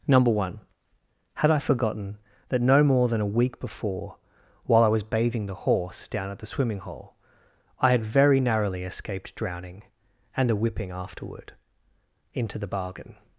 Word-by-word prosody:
Number 130 -4 +6
one: 105 0 -2 0.7
had 155 - +4
I 155 - +4
forgotten 110 -7 -1 0.3
that 125 -2 +1
no 135 +4 +6
more 130 -4 +4
than 115 -2 0
a 105 0 -2
week 120 +1 +1
before, 95 -4 -6 0.5
while 115 0 +6
I 115 - +6
was 110 0 +2
bathing 115 +1 -1
the 95 -1 -5
horse 90 +1 0
down 95 +1 -4
at 100 - -10
the 110 - -9
swimming 125 -10 -2
hole, - - -12 0.7
I 130 - +5
had 125 -3 +3
very 135 +5 +5
narrowly 110 -7 0
escaped 95 +1 -5
drowning, 90 +2 -7 0.5
and 130 -2 +3
a 110 - +3
whipping 110 -2 -2
afterward 90 0 -10 0.8
into 115 -3 -4
the 105 -2 -6
bargain? 95 -1 -7
110 Hz, 160 wpm, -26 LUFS, 100-125 Hz, 0.8 s, Number